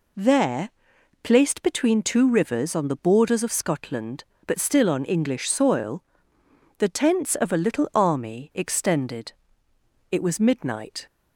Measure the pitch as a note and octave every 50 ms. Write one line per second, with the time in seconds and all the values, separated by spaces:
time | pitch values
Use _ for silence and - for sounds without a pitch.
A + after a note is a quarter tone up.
0 | _ _ _ G3 F#3+ B3+ C#4 C#4 G3+ C3 B2 C3 F#3 A#3 _ _ _ _ _ _
1 | _ _ _ _ - - A3+ B3+ C#4+ - - - - E4+ - - - A3+ A3+ A3
2 | - - - A#3 C4 C4 A#3+ G#3+ E3 - B2 A#2 C3 E3 - E3+ D3 C#3 C#3 -
3 | - F3 G3 A3 A3+ A3 A#3 G#3+ A3+ A3+ - - - - D#3 - - - C#3 A#2
4 | A2 A2+ B2 - - _ _ _ _ - E3 - - - - C#4+ A#3+ F#3 C#3+ C3
5 | B2+ - F#3+ E3 D3+ C#3 C3 B2 - - - - C4+ C4+ G3 B2 G#2 G#2+ A#2+ F#3+
6 | _ _ _ _ _ _ _ _ _ _ _ _ _ _ _ _ G#3+ G3 _ -
7 | C4 D#4 F4+ F#4+ D4+ - - - - F3+ G#3 E3 E3+ A3+ - - D4+ - _ A3
8 | G3 F3 D#3 C3 A#2 A2 A2 A#2+ C#3 - _ - F3+ - - - - G3+ E3+ D3
9 | C3 A#2+ B2 A2+ A2+ - _ _ _ _ _ _ _ _ _ _ _ _ _ _
10 | _ _ - F3 - F3 E3 - G#3+ A#3+ C4 _ - C3+ A2 - A2 - _ -
11 | - _ _ _ _ _ _